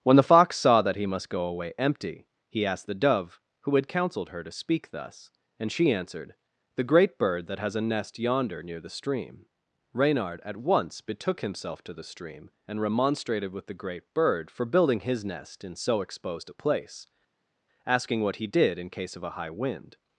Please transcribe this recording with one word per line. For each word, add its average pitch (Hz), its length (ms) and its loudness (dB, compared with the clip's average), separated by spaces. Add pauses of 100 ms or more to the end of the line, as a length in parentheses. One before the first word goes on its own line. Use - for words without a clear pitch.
When 131 120 8
the 139 80 10
fox 170 340 6
saw 117 240 6
that 98 160 0
he 101 100 -2
must 95 220 -4
go 92 140 -2
away 87 360 -4
empty 127 460 -2 (240)
he 107 160 -2
asked 95 220 -2
the 101 80 -6
dove 98 460 0 (220)
who 143 120 0
had 135 140 2
counseled 180 420 -4
her 87 120 -8
to 82 80 -12
speak - 420 -4
thus, - 380 -12 (280)
and 110 140 -4
she 165 180 4
answered: 90 460 -6 (400)
"The 123 120 -2
great 180 300 4
bird 87 300 0
that 98 100 -6
has 104 160 -4
a 110 60 -2
nest 110 360 -4
yonder 117 460 -2
near 85 160 -10
the 82 100 -14
stream." 110 580 -8 (460)
Reynard 117 520 0
at 101 120 -8
once 120 440 0
betook 180 400 -6
himself 90 420 -8
to - 100 -14
the 80 120 -12
stream 80 460 -16 (180)
and 107 120 -6
remonstrated 110 720 0
with 95 140 -10
the 101 80 -10
great 90 400 -10
bird 107 380 0
for 120 120 -4
building 135 360 2
his 117 240 -2
nest 85 400 -10
in 87 100 -10
so 110 260 0
exposed 90 480 -8
a 90 60 -18
place, - 540 -4 (760)
asking 123 360 2
what 101 160 0
he 110 100 -4
did 104 320 2
in 90 100 -8
case 92 300 -8
of 87 60 -8
a 85 80 -6
high 82 180 -8
wind. 92 480 -6 (220)